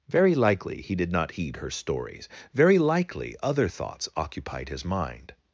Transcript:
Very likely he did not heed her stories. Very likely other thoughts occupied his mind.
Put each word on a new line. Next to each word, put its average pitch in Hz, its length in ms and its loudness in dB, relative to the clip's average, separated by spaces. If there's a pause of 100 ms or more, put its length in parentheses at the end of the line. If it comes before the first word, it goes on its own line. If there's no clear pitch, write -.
Very 180 280 4
likely 104 460 2
he - 160 -4
did 87 180 0
not 82 200 0
heed 76 260 -6
her 65 140 -8
stories. - 580 -8 (240)
Very 180 260 6
likely 160 640 0
other 135 240 2
thoughts - 520 -6
occupied 67 520 -8
his 67 160 -8
mind. 80 500 -6 (200)